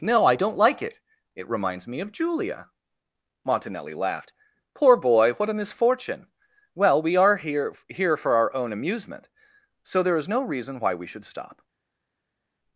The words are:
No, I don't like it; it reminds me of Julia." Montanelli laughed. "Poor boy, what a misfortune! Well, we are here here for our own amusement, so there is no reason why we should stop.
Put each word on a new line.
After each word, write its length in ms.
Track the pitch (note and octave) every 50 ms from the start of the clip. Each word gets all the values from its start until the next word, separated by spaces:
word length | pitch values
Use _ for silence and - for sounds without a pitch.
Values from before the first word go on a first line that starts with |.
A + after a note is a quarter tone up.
No, 240 | - G3+ A#3+ A3+ F#3+
I 100 | C3 B2+
don't 220 | B2+ F#3 G#3+ G#3
like 240 | D#3 G#3 B3 D4 -
it; 180 | A#2 - - _ _ _ _ _ _ _ _
it 120 | F#2 F#2
reminds 400 | - A2+ G#2+ G2 F#2 F2+ F#2 -
me 120 | A#2+ B2 C#3+
of 120 | F#3+ G#3
Julia." 600 | - - D#4+ F4 F4 C#4+ C#3 F#2 C2+ - - _ _ _ _ _ _ _ _ _ _ _ _ _ _ _ _
Montanelli 480 | C3+ B2 G#2+ - A2+ F#2+ E2+ D2 D2+ D#2
laughed. 400 | D#2 F#2+ F#2 E2+ D#2 - - _ _ _ _ _ _ _ _
"Poor 220 | _ - D4+ C4 A#3+
boy, 380 | G3+ C3+ B2+ A#2 A2 A2 A#2+
what 160 | B2 - G#3 G#3
a 100 | A3 G#3+
misfortune! 720 | G#3 G#3 - - A#3 A#3+ B3+ B3 - - - - - _ _ _ _ _ _ _ _ _ _
Well, 260 | E3 G3 F3+ C#3 D#3
we 160 | D#3 E3 F3
are 220 | F3+ F#3+ G3+ G#3 F#3+
here 360 | - D#3+ C#3+ D3 C#3 F#2+ E2 - _ _
here 300 | B2+ - F#3+ F3 D#3 -
for 160 | - C#3+ A#2+
our 200 | A2+ A2+ - -
own 200 | C3 B2 A#2 G#2+
amusement, 560 | G#2 B2+ E3+ A3 A#3 - E2+ C#2+ - _ _ _ _ _ _ _ _ _ _ _ _ _
so 180 | - - F#3
there 160 | F3+ F#3 F3 D#3+
is 100 | C#3 E3+
no 140 | G#3 B3+
reason 380 | C#4 G#3+ D3 B2+ A2+ B2 G#2+ -
why 140 | A2 G2 F2+
we 120 | E2+ F2+
should 180 | F2 - A2 G#2
stop. 380 | - - - - - - _ _ _ _ _ _ _ _ _ _ _ _ _ _ _ _ _ _ _ _ _ _ _ _